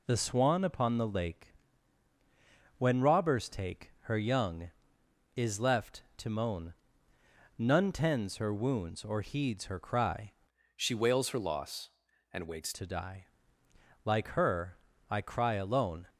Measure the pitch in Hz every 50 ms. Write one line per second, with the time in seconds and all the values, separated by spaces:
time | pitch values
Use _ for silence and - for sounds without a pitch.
0 | _ - 123 110 - - - 123 127 143 165 185 196 175 - - 123 117 120 117
1 | 117 110 98 95 87 85 82 _ - - - - _ _ _ _ _ _ _ _
2 | _ _ _ _ _ _ _ _ _ _ - _ _ _ _ _ 127 123 123 127
3 | 127 143 156 190 185 165 135 113 - - - - 95 90 87 - - - - _
4 | _ - 113 110 104 113 131 131 113 92 82 82 85 87 - _ _ _ _ _
5 | _ _ _ _ _ _ _ 131 120 113 101 101 117 131 127 113 - - - -
6 | - _ _ - - 113 107 110 117 117 101 85 82 85 82 _ _ _ _ _
7 | _ _ _ _ _ _ _ - - - _ - 113 120 139 170 202 196 - -
8 | 139 165 151 120 104 95 - - 110 104 104 101 113 135 135 110 87 82 92 -
9 | - 104 107 107 98 - - 143 143 131 107 90 - - 95 90 - - - 120
10 | 117 98 82 - 107 104 _ _ _ _ _ _ _ _ _ - - - 127 107
11 | 113 117 127 131 127 - - 123 98 87 76 73 71 - - - - - _ _
12 | _ _ _ _ _ _ - 92 85 80 82 82 80 - - - 101 85 92 85
13 | 92 92 95 95 95 _ _ _ _ _ _ _ _ _ _ - _ - - _
14 | _ 110 107 110 101 - - 160 180 139 95 85 85 90 - - - _ _ _
15 | _ _ 104 104 98 - - - 120 117 110 98 98 95 120 135 120 95 80 82
16 | 90 - _